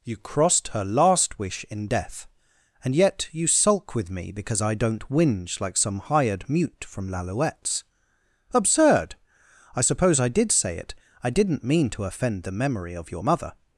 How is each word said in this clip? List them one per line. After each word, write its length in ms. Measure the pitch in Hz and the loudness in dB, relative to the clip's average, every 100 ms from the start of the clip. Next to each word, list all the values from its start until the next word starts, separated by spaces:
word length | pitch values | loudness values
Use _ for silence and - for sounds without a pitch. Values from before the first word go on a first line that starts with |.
You 140 | - 110 | -10 -10
crossed 520 | - - 165 - - | -4 2 4 2 0
her 140 | 110 | -6
last 540 | 98 113 175 180 - - | -2 4 4 4 0 -4
wish 280 | 95 - - | -8 -8 -10
in 180 | 107 104 | -10 -2
death 400 | 113 - - - _ _ _ _ _ | -4 -4 -14 -18 _ _ _ _ _
and 120 | 127 | -2
yet 340 | 139 190 - - | 2 2 0 -8
you 140 | 160 | -4
sulk 480 | 165 - 208 208 - | 0 4 4 2 -2
with 160 | 120 90 | -6 -4
me 220 | 92 90 | -8 -8
because 280 | 101 - 110 | -10 -4 -2
I 140 | 107 | 0
don't 340 | 110 113 110 - | 0 0 -2 -2
whinge 540 | 139 165 101 87 - | 2 2 2 -6 -6
like 160 | 95 - | -4 0
some 220 | - 98 | 0 -2
hired 500 | - 151 120 95 - | 0 2 2 -2 -2
mute 340 | 156 156 _ | 0 0 _
from 280 | - - 95 | -14 -8 -6
Lalouette's. 720 | 90 90 101 156 - - - - _ _ _ _ _ _ | -6 -4 -2 -4 -4 -6 -6 -8 _ _ _ _ _ _
Absurd! 600 | 247 196 - 311 131 78 - _ _ _ - _ | 0 2 6 6 6 2 -14 _ _ _ -20 _
I 60 | - | -2
suppose 380 | - 143 185 143 | 0 2 4 4
I 100 | 123 | 2
did 220 | 123 226 | 2 2
say 280 | - 98 85 | 2 0 -6
it. 160 | - - _ _ | -10 -16 _ _
I 80 | 123 | -2
didn't 340 | 131 208 147 | 2 2 0
mean 280 | 117 165 127 | 2 2 2
to 140 | - | -2
offend 360 | 95 - 127 98 | -6 -2 -2 -2
the 100 | 90 | -6
memory 440 | 95 139 110 87 | -4 -2 -4 -6
of 160 | 87 85 | -10 -8
your 120 | 87 | -4
mother. 340 | 107 170 78 - _ | 0 -2 -4 -14 _